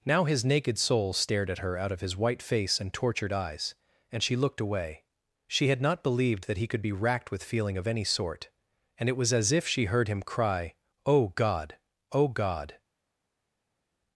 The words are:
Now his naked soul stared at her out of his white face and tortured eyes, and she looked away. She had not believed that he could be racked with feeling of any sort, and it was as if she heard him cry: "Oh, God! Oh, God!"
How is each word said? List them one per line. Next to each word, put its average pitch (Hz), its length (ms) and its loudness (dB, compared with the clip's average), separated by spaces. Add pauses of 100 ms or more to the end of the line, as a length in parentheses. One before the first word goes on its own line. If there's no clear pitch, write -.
Now 160 180 2
his 147 200 2
naked 131 360 2
soul 101 340 2
stared 101 360 0
at 90 100 -4
her 90 180 -2
out 98 140 -2
of 92 100 -4
his 92 160 -4
white 117 240 0
face 107 400 0
and 98 100 -4
tortured 110 400 -2
eyes, 87 440 -4 (360)
and 113 120 -2
she 123 120 0
looked 131 240 0
away. 95 440 -4 (440)
She - 200 2
had 131 140 2
not 147 220 0
believed 123 440 2
that 104 100 -2
he 113 100 0
could 110 140 -2
be 104 120 -2
racked 117 400 0
with 98 120 -6
feeling 104 320 -2
of 92 100 -4
any 113 180 0
sort, - 460 -4 (480)
and 117 120 0
it 127 60 0
was 123 180 2
as 110 180 2
if 165 160 2
she 123 180 0
heard 113 220 2
him 101 140 -2
cry: 92 520 -2 (320)
"Oh, 131 300 4
God! 87 400 0 (360)
Oh, 143 180 2
God!" 90 480 -4 (1400)